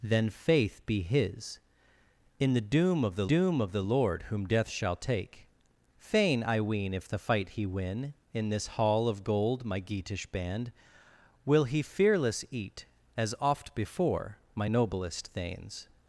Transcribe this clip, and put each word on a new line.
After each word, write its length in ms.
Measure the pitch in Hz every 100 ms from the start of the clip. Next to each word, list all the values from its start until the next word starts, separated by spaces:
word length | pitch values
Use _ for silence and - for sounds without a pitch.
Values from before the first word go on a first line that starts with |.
Then 280 | 107 113 110
faith 500 | - - 160 107 - -
be 160 | 107
his 560 | 85 139 92 113 - - _ _ _ _ _ _ _ _
in 140 | 135
the 140 | 123 104
doom 380 | 139 185 170
of 100 | 110
the 120 | 92
doom 380 | 95 160 185 156
of 100 | 101
the 120 | 101
Lord 400 | 98 131 113 82 -
whom 160 | 107 92
death 240 | 110 110
shall 260 | - 98 87
take. 500 | - 110 - - - _ _ _ _ _
Fain, 440 | - 214 202 123
I 180 | 113 110
ween, 340 | 107 107 98
if 120 | 95 -
the 120 | 104
fight 320 | - 110 95
he 160 | - 101
win, 480 | 95 92 104 143 - _
in 160 | 113 107
this 200 | 104 -
hall 380 | - 107 110 117
of 160 | 101
gold 420 | 98 104 107 127
my 160 | 120 95
Geatish 500 | 92 101 - 98 -
band 420 | 95 87 101 120 - - - - - - _
will 200 | - 151
he 180 | 131 151
fearless 600 | 139 - 202 202 123 - -
eat, 360 | 127 95 - - _ _ -
as 160 | 110 -
oft 360 | 143 143 -
before, 640 | - 101 - 175 90 87 - _
my 120 | -
noblest 600 | 104 117 113 95 90 - -
thanes. 640 | - 87 90 101 - - _